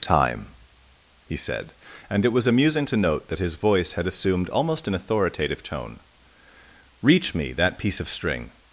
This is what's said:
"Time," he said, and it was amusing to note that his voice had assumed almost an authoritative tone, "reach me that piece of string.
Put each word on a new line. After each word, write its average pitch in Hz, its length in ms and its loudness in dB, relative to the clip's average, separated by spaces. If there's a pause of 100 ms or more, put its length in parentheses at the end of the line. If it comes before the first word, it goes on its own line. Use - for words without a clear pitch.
"Time," 62 460 2 (800)
he 78 100 -6
said, - 380 -6 (340)
and 101 160 0
it 117 80 2
was 120 140 2
amusing 143 400 2
to 120 100 0
note 82 300 0
that - 100 -4
his 87 160 -2
voice 95 380 2
had 87 160 -4
assumed 90 420 0
almost 156 380 -2
an 101 80 -2
authoritative 87 680 -2
tone, 57 380 -10 (1040)
"reach 175 320 4
me 71 180 -2
that 87 260 0
piece 101 200 0
of 78 100 -4
string. 62 440 -4 (200)